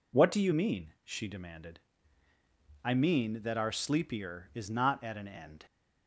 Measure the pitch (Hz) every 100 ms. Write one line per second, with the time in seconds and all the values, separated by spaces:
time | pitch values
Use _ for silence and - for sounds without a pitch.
0 | _ 123 185 208 190 156 214 98 78 _
1 | - - 104 98 87 82 82 85 _ _
2 | _ _ _ _ _ _ _ - 120 127
3 | 156 156 110 110 110 113 110 - - 151
4 | 160 113 92 87 90 117 98 113 131 -
5 | 113 104 101 98 151 76 - _ _ _